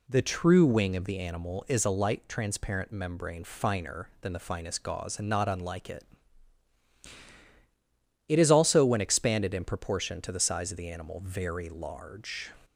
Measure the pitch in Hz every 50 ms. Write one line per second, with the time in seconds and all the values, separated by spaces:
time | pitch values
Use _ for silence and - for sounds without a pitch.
0 | _ - - 131 120 - - - - 170 175 185 170 139 113 110 101 95 92 90
1 | 90 101 98 92 92 87 85 87 85 87 90 98 - - 139 110 - 104 95 95
2 | 104 101 123 - _ - - - 113 104 101 - - - 101 95 92 - 113 101
3 | 90 87 87 87 87 85 85 85 85 - - - - 107 101 92 82 65 67 80
4 | 92 - _ _ - 98 90 87 - - 92 85 82 82 - - _ - 85 -
5 | - - - - 107 104 107 101 104 101 98 90 87 87 90 90 - - 85 -
6 | - _ - _ _ _ _ - - _ _ _ _ _ _ _ _ _ _ _
7 | - - - - - - - - - - - - _ _ _ _ _ _ _ _
8 | _ _ _ _ _ - 156 156 170 143 156 151 165 - - 165 139 123 120 107
9 | 95 - - - - 120 110 107 98 92 101 92 87 - - - - - 104 -
10 | - - - 90 - - 92 90 - - 90 85 90 92 87 87 87 85 85 85
11 | 82 80 85 87 95 95 92 98 90 87 82 90 87 80 82 82 80 71 - -
12 | 90 - 98 104 113 - - - - - - - - _ _